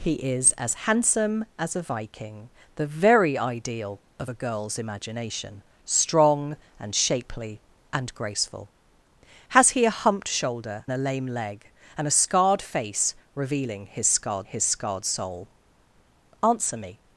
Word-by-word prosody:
He 165 - -1
is 130 -2 +4
as 120 -2 -2
handsome 220 -1 +2
as 165 +1 -4
a 180 - -3
Viking, 110 -3 -10 0.3
the 155 -2 -4
very 170 - +5
ideal 115 -4 -6 0.2
of 130 -2 -8
a - - -6
girl's 110 -3 -6
imagination, 105 -2 -8 0.2
strong 150 -2 +3 0.2
and 100 0 -10
shapely 115 -2 -1 0.3
and 135 -5 -5
graceful. 105 -1 -4 0.8
Has 260 0 +8
he 250 -3 +2
a 225 - +4
humped 210 -2 0
shoulder 115 -3 -4
a 130 - -3
lame 135 -1 -4
leg 110 -3 -8 0.3
and 155 -1 -3
a - - -4
scarred 190 +6 +5
face 105 -3 -1 0.2
revealing 130 -8 -5
his - - +1
scarred - - +1
his - - -2
scarred - - -2
soul? 90 -1 -4 1.0
Answer 225 - +2
me." 95 -6 -13
125 Hz, 135 wpm, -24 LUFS, 110-160 Hz, 1.0 s, Has